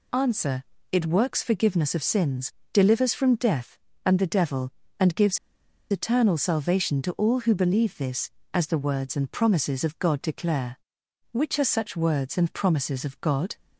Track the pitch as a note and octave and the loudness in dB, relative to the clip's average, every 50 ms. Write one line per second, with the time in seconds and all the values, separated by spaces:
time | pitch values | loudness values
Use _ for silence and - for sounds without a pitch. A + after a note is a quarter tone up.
0 | _ _ - B3+ C4+ B3+ A3 - - D3 C3 C3 - _ - - - _ - F#3 | _ _ -2 0 0 0 0 -2 -2 -2 -2 -4 -6 _ -20 -20 -10 _ -2 -2
1 | D#3+ D#3+ E3 F#3+ A#3+ C4 - - - - A3+ F3+ A3 G#3+ F#3 F3 D#3 - - D#3+ | 0 2 2 2 2 0 -2 -6 -2 -2 0 2 2 2 2 2 0 0 -2 -4
2 | - - - G#3 E3+ C#3+ C3 B2+ B2+ - _ - - _ - G#3 F#3+ G3 A3+ G#3+ | -4 -2 0 0 0 0 -2 -4 -6 -8 _ -16 -20 _ 2 4 6 6 4 4
3 | B3+ A#3+ - - C4+ B3+ B3 A3+ - A3+ D#3+ B2+ B2 - - _ _ _ - _ | 2 -2 0 0 2 2 2 2 2 0 0 0 -4 -8 -16 _ _ _ -20 _
4 | _ F#3 F#3+ F3+ G3 E3+ - G3 F3 D3 C#3 C3 B2+ C3 _ - - - _ - | _ 2 2 2 2 0 2 0 0 0 0 -4 -4 -6 _ -16 -20 -20 _ 2
5 | F#3 F3+ E3 - G#3 G3+ - - _ _ _ _ _ _ _ _ _ _ G3+ F#3 | 2 2 4 4 2 2 2 -4 _ _ _ _ _ _ _ _ _ _ -4 -4
6 | - - A#3+ B3 A#3+ G#3+ E3+ D3+ - - E3 D#3 C#3+ E3+ F3+ F#3+ - - C#3+ C#3 | -2 0 2 2 4 2 2 0 0 0 -2 0 0 0 0 0 0 0 -2 -2
7 | - - - - G#3 A3 B3 B3+ - A#3 G#3+ E3+ F#3 F3+ F3+ A3 A#3 G#3 - - | -2 -4 -2 0 0 0 0 0 0 0 2 2 2 2 2 2 0 0 -2 -4
8 | C#3 B2+ B2+ - - - _ - - _ - F3+ D#3+ - E3 D3 C3+ C#3+ C#3 C3+ | -6 -6 -4 -6 -8 -10 _ -20 -20 _ -2 -2 -2 0 -2 -2 0 -2 -2 -2
9 | C3+ C3 - C#3+ C#3 - - - A3+ A3 G3+ D3+ - - C3+ C3 - D#3 - _ | -4 -4 -2 -4 -4 -4 -2 0 2 2 2 2 0 -2 -4 -2 -2 -4 -4 _
10 | - E3+ D3 C#3 - D#3+ D3 - - E3+ D#3 C#3 B2 B2 B2 _ _ _ _ _ | 0 0 0 0 -2 -6 -6 -4 -4 -2 -2 -2 -2 -6 -8 _ _ _ _ _
11 | _ _ _ _ _ _ - A3+ D#4 - - - C#4+ - - A3 A3 - - E3+ | _ _ _ _ _ _ -4 -4 -2 -2 -2 -2 -2 0 0 -2 -4 -4 -4 -2
12 | D#3+ E3 D#3 C#3+ C3+ C3 - F3+ E3+ E3 _ - - F#3 E3 C#3+ - - C#3 B2+ | 0 0 0 0 -2 -2 0 0 0 0 _ -2 0 2 2 0 0 -4 -6 -4
13 | - C#3+ - _ - D#3+ C#3 C3+ D#3+ G#3 - _ _ _ _ | -4 -8 -8 _ -2 0 0 0 -2 -4 -8 _ _ _ _